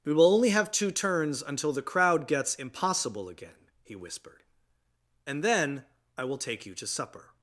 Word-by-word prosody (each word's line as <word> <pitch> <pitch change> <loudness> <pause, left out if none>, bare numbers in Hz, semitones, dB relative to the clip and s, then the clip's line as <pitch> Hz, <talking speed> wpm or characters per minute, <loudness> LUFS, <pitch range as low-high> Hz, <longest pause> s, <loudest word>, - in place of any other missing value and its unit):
"We 150 - -1
will 165 +4 +8
only 235 +3 +5
have 210 0 +2
two 205 -2 +1
turns 170 -7 -1
until 145 +1 -3
the 140 -1 -5
crowd 175 -3 +3
gets 140 -3 0
impossible 135 - -3
again," 85 - -20
he - - -17
whispered, - - -15 0.8
"and 145 +2 -6
then 150 - +1 0.3
I 130 - -5
will 135 +1 -5
take 115 - -6
you 95 -3 -16
to - - -10
supper." - - -6
150 Hz, 180 wpm, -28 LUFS, 135-185 Hz, 0.8 s, will